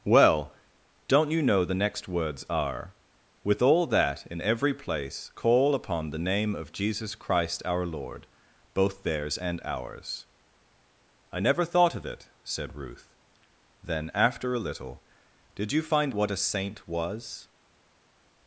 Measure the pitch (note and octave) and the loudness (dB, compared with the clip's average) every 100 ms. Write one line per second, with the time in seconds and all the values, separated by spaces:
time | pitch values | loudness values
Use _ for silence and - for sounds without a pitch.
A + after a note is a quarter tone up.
0 | G#2 B2 A#2 D#2 C#2+ - _ _ _ _ | 6 8 8 6 -2 -14 _ _ _ _
1 | - C3+ D3+ E3 C3+ G2 F2 F#2 G#2 - | 2 2 4 2 4 4 2 0 0 -2
2 | - F2 D#2 D2 - E2 D2 B1+ F2 _ | -4 -2 -2 -4 -4 -2 -2 -4 -10 _
3 | _ _ _ _ G2+ G2+ B2+ E3 D#3 G#2+ | _ _ _ _ 0 4 6 4 4 4
4 | D2+ C#2 - E2+ E2 A2+ C#3+ C3+ - D#2 | 2 0 -8 -4 0 2 0 -2 -2 -4
5 | C2+ - - - A#2 B2 C#3 C#3 - E2+ | -4 -10 -14 -2 4 4 4 0 -2 -4
6 | D#2 D#2 F2 G2 G#2+ E2 E2 - G2+ G#2 | -2 -2 0 0 0 -4 -8 -2 -2 -2
7 | A2 - - F2+ E2+ - F2+ F2+ F2 D#2 | -8 -10 0 0 0 -4 -2 -2 -2 -4
8 | C2 - - _ _ _ _ - G2 - | -8 -10 -16 _ _ _ _ 0 0 0
9 | F2 D2+ D2+ - F2+ F2 D2+ C#2 A#1+ A1 | -2 -2 -2 -4 -4 -4 -4 -6 -8 -12
10 | - - - _ _ _ _ _ _ _ | -12 -14 -14 _ _ _ _ _ _ _
11 | _ _ _ F2+ G#2+ C#3 E3 F3+ F3 A#2+ | _ _ _ -2 0 2 2 4 4 2
12 | C#2+ A#1+ - _ - - C#2+ C#2 C2 B1 | -8 -10 -16 _ -10 -8 -8 -8 -10 -12
13 | - _ _ _ _ _ _ _ - D#2+ | -20 _ _ _ _ _ _ _ -4 -4
14 | D#2+ G2 A#2 B2+ B2+ B2 E2+ D2 C2 C2 | -2 2 2 2 -4 -2 -4 -6 -10 -12
15 | _ _ _ _ _ - G#2+ D3 D#3 D3+ | _ _ _ _ _ -6 -2 -2 2 0
16 | D3 G#2 G2+ G2 - G2+ G2 - - E2+ | 2 0 0 0 -2 -2 -4 -8 -6 -4
17 | E2+ A2 - - - _ _ _ _ _ | -2 -6 -10 -16 -18 _ _ _ _ _
18 | _ _ _ _ | _ _ _ _